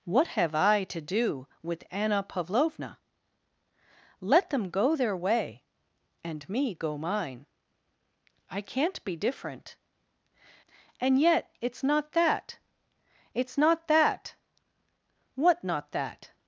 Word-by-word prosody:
What 255 - +3
have 170 -8 0
I 205 +5 +5
to 180 -2 -6
do 160 - -1
with 170 0 -5
Anna 205 +1 0
Pavlovna? 200 - -2 1.2
Let 360 0 +4
them 235 -10 -1
go 215 - +2
their 245 -9 0
way, 195 +6 -1 0.6
and 155 -3 -8
me 245 +2 0
go 155 -3 -4
mine. 155 -6 -4 1.0
I 195 +3 -4
can't 275 - -2
be 185 -4 -3
different.... 225 - -5 1.3
And 260 +1 +4
yet 330 +2 +4
it's 245 +2 -5
not 300 +2 +1
that, 335 0 +1 0.7
it's 255 +1 -3
not 330 +3 +4
that." 310 0 +3 1.0
"What 340 +5 +4
not 150 -5 -4
that?" - - -5
215 Hz, 115 wpm, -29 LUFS, 175-285 Hz, 1.3 s, I